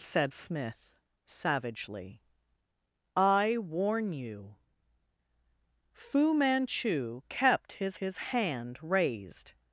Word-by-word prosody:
said 145 -5 +1
Smith 135 -8 -6 0.3
savagely. 110 -8 -4 0.9
"I 200 +4 +5
warn 205 +2 -1
you!" 105 -7 -10 1.4
Fu 300 +3 +2
Manchu 240 - +2
kept 260 -1 +3
his 195 -3 -4
his 190 +1 -6
hand 135 - -3
raised. 130 - -1
170 Hz, 80 wpm, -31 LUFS, -, 1.4 s, I